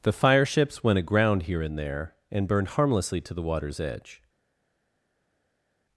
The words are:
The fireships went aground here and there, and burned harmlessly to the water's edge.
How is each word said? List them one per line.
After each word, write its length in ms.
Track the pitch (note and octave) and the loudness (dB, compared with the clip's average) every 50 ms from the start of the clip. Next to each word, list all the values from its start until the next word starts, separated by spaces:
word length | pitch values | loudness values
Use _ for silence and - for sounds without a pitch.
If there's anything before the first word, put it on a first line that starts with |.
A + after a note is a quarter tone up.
| - | 0
The 100 | G#2+ G2+ | -2 0
fireships 680 | - - C3 C3+ C#3 C#3 - - D#3 D3 C#3 - - - | 4 4 4 6 4 4 2 2 0 0 0 -2 -2 0
went 140 | A#2 G2+ | 2 2
aground 460 | F#2+ E2+ D#2+ G2+ G#2+ A2 G#2+ G#2 F#2+ D#2+ | 2 2 2 2 2 4 4 2 0 0
here 180 | E2 F2+ E2 | -2 -4 -2
and 160 | D#2+ D#2 D2+ | -2 -4 -4
there, 380 | D2+ D2+ C#2+ C#2 C#2+ D#2+ F2+ _ _ _ _ | -4 -6 -4 -6 -6 -8 -10 _ _ _ _
and 160 | - G2+ G2 | -4 -4 0
burned 220 | F2+ G#2 G2+ G2 F#2+ | 2 2 0 0 0
harmlessly 520 | - - D3 C#3+ B2 G2 F2 - G2 F2 | 0 0 2 2 2 0 0 -2 -4 -6
to 140 | - - E2+ | -6 -6 -8
the 60 | F2 | -6
water's 380 | E2 E2 D#2+ D#2 D2 D2 C#2 - | -4 -2 -2 -2 -4 -6 -6 -4
edge. 440 | D#2+ C#2+ A1+ G#1 - - - _ _ _ _ _ _ _ _ _ _ _ _ _ _ _ _ _ _ _ _ _ _ _ _ _ _ _ _ _ _ _ _ _ _ _ _ | -6 -6 -6 -8 -12 -18 -20 _ _ _ _ _ _ _ _ _ _ _ _ _ _ _ _ _ _ _ _ _ _ _ _ _ _ _ _ _ _ _ _ _ _ _ _